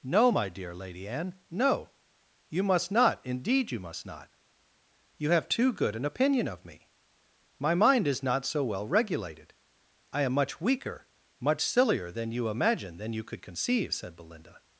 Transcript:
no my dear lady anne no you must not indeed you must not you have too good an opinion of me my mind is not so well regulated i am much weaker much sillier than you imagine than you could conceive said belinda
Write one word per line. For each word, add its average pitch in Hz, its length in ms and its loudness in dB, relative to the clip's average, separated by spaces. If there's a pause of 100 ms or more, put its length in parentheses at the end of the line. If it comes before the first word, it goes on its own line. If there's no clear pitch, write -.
no 202 280 4
my 117 180 2
dear 90 260 -8
lady 92 340 -8
anne 165 300 -6 (120)
no 190 400 0 (600)
you 175 140 0
must 190 280 2
not 214 340 4
indeed 139 460 0
you 113 80 -4
must 87 260 -10
not 76 240 -12 (880)
you 147 140 0
have 165 160 2
too 247 260 2
good 110 220 0
an 123 100 -2
opinion 247 440 2
of 90 180 -8
me 78 260 -18 (640)
my 156 160 0
mind 214 320 6
is 139 160 0
not 135 220 0
so 147 200 0
well 104 220 -2
regulated 117 680 -2 (580)
i 143 100 0
am 131 100 2
much 135 280 0
weaker 214 480 -4 (320)
much 147 220 0
sillier 143 500 2
than 113 200 -4
you 117 160 -2
imagine 113 500 -2
than 110 160 -4
you 110 100 -4
could - 180 -10
conceive 101 520 -2
said 85 220 -8
belinda 82 460 -16 (180)